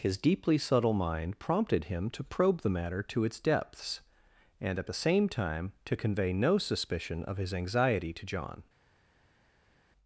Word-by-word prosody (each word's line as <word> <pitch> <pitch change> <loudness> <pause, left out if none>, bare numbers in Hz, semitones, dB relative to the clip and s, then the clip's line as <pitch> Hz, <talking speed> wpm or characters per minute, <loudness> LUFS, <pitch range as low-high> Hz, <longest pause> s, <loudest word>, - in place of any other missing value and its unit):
His 95 -1 0
deeply 155 - +4
subtle 120 -5 +3
mind 85 -1 -2
prompted 210 +7 +1
him 95 +2 -4
to 145 - -7
probe 180 +5 +2
the 110 - +1
matter 90 +2 -3
to 115 +2 -1
its 110 0 -2
depths, - - -1 0.6
and 95 0 -2
at - - -6
the - - -7
same 195 +5 +4
time 85 - -4
to - - -1
convey 100 -4 0
no 170 - +4
suspicion 85 - -2
of 100 +3 -6
his 95 -1 -4
anxiety 90 -2 +1
to - - -12
John. - - -7
100 Hz, 160 wpm, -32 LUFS, 90-145 Hz, 0.6 s, deeply